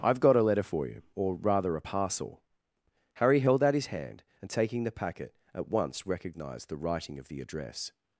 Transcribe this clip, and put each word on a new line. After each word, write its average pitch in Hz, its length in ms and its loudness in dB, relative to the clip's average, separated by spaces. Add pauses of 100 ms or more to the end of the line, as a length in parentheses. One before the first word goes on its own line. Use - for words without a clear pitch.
"I - 40 2
have 127 120 2
got 135 160 8
a 117 60 6
letter 104 220 4
for 76 240 -2
you, 57 160 -12 (100)
or 95 220 -2
rather 92 400 2
a 76 60 -6
parcel." - 640 -4 (720)
Harry 135 240 4
held 131 240 6
out 143 100 4
his 143 140 -2
hand, 65 340 -10 (200)
and 92 80 -12
taking 117 340 -2
the 113 80 -2
packet, 85 420 -8 (200)
at 82 160 -8
once 85 360 -2
recognized 80 640 -8
the 80 80 -8
writing 78 420 -6
of 67 120 -16
the 69 100 -10
address. 65 540 -10 (260)